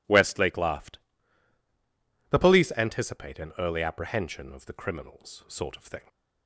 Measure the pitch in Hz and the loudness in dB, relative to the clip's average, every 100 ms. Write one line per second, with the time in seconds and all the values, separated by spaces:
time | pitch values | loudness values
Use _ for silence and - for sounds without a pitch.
0 | - 104 92 - 92 90 85 78 - - | 8 6 6 2 0 2 -2 -2 -10 -20
1 | _ _ _ _ _ _ _ _ _ _ | _ _ _ _ _ _ _ _ _ _
2 | _ _ _ 139 180 185 160 - 113 - | _ _ _ 4 6 6 4 0 -2 -2
3 | 120 - 71 - 82 - 87 82 82 - | -8 -10 -14 -12 -12 -4 -2 -2 -4 -4
4 | 85 113 82 - 67 69 - - - 82 | -4 -4 -4 -8 -14 -16 -16 -10 -8 -8
5 | 69 - - - _ - 73 - - - | -12 -20 -20 -20 _ -8 -8 -10 -16 -16
6 | - _ _ _ | -16 _ _ _